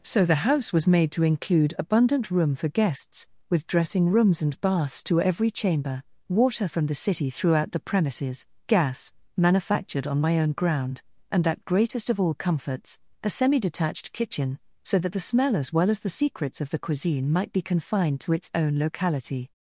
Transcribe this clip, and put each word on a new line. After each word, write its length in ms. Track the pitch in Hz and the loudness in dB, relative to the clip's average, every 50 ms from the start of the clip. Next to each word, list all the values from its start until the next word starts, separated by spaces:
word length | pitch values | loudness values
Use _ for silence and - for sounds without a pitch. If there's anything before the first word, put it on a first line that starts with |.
| _ | _
So 220 | - - 226 180 | 0 2 2 4
the 180 | 165 160 147 156 | 4 2 2 2
house 300 | 233 294 294 240 - - | 2 0 0 0 0 0
was 140 | 165 156 | 2 4
made 240 | 185 180 175 165 151 | 4 4 4 4 2
to 120 | - 170 160 | 0 0 2
include 520 | 160 156 151 - - 185 160 151 151 - | 2 2 0 0 0 2 2 2 2 0
abundant 540 | - - _ 214 226 247 240 285 277 220 - | -4 -4 _ 2 2 4 4 2 0 -2 0
room 240 | 180 180 165 147 139 | 0 2 2 2 0
for 120 | - - | -2 -4
guests, 600 | 151 - - 220 190 139 - - _ - - - _ - - - _ | -2 0 2 0 2 0 -4 -8 _ -12 -12 -12 _ -18 -20 -4 _
with 160 | 180 160 - | -2 -2 -2
dressing 420 | - - 170 165 170 - 185 175 175 | 0 0 0 0 2 2 2 2 4
rooms 320 | 185 226 226 202 170 - | 4 4 4 4 2 2
and 180 | 156 147 143 _ | 0 -2 -2 _
baths 440 | - 190 190 180 151 135 - - - | -2 0 0 0 -2 -2 -4 -8 -2
to 180 | - 175 165 | 0 0 2
every 300 | - 185 175 - 220 226 | 2 0 0 0 -2 -2
chamber; 520 | - - - 190 165 147 135 139 131 131 - - - - _ | -2 -2 0 0 0 0 -2 -4 -6 -8 -10 -14 -20 -20 _
water 400 | - 180 208 247 262 - - 214 | -2 2 2 2 2 2 -2 -4
from 200 | 170 - 165 151 | -2 0 -2 -2
the 80 | 147 147 | 0 0
city 340 | - - 208 185 - 143 135 | 0 0 0 0 0 -2 -4
throughout 420 | - - - 170 160 151 151 - | -4 0 0 2 2 2 0 0
the 80 | - 160 | -4 -8
premises; 680 | _ - - 196 160 139 - - 139 131 127 - - _ - - _ | _ -2 0 0 0 0 -2 -4 -4 -6 -6 -8 -10 _ -20 -20 _
gas, 480 | - 226 185 151 131 131 - - - _ - - _ _ | 2 2 2 2 0 -2 -4 -6 -8 _ -16 -20 _ _
manufactured 720 | - 175 175 180 190 - - 202 - - - - 139 131 | 2 2 4 2 2 0 0 -2 -2 -2 -4 -6 -4 -2
on 120 | 147 139 143 | -2 -2 0
my 200 | 147 160 170 165 | 2 2 2 2
own 140 | 156 151 147 | 0 0 0
ground; 500 | - 180 175 156 139 131 127 131 - _ - - - - _ | 0 0 0 0 0 -2 -4 -6 -10 _ -20 -20 -20 -10 _
and 120 | - 185 160 | -2 0 2
that 220 | 165 - - _ | 0 -2 -2 _
greatest 440 | - 180 190 226 226 - 240 - - | -2 0 0 0 0 -2 -4 -2 -2
of 100 | 226 190 | 0 0
all 140 | 190 170 156 | 0 0 0
comforts, 680 | _ - 180 165 143 - 139 131 - _ - - - - - - _ - | _ -2 -2 -2 -2 -2 -6 -6 -6 _ -12 -12 -12 -16 -20 -20 _ -4
a 60 | 214 | -4
semi 300 | - - 269 262 294 269 | 0 0 2 2 2 2
detached 520 | 208 175 - - 165 156 - - - - | 0 -2 -2 -2 -2 -2 -2 -6 -10 -10
kitchen, 460 | - - 233 - - - 135 131 135 - - - - _ | -6 -6 -6 -6 -4 -4 -4 -4 -4 -8 -12 -20 -20 _
so 160 | _ - - | _ 0 0
that 140 | 185 165 180 | 0 0 0
the 160 | - 196 170 | -2 0 0
smell 280 | - - 240 269 285 226 | 2 2 2 2 2 0
as 160 | 156 135 - | 0 -2 0
well 200 | - 160 175 202 | 0 2 2 2
as 80 | 220 - | 0 -2
the 180 | - 196 - | -2 -4 -2
secrets 460 | - 294 285 _ - 156 135 - - | 0 -2 -2 _ -4 -6 -6 -4 -6
of 100 | 147 139 | -6 -4
the 80 | - 147 | -4 -6
cuisine 540 | - - 156 131 - 175 151 135 131 143 | -2 -2 -2 -2 0 -2 0 0 0 0
might 180 | 156 175 202 - | 0 0 -2 -2
be 120 | - 190 | -4 -4
confined 580 | - - 180 170 - - 220 196 180 151 139 135 | -2 0 -2 -2 -2 -2 -2 0 0 0 -2 -4
to 120 | - - | -2 -2
its 180 | 165 165 - - - | -2 -2 -2 -4 -2
own 240 | 170 160 151 147 147 | -2 0 0 0 0
locality. 720 | 147 156 - - 185 180 151 135 - - 139 127 127 - _ _ _ | -2 -2 -4 -2 -2 -2 -2 -2 -4 -6 -6 -6 -6 -10 _ _ _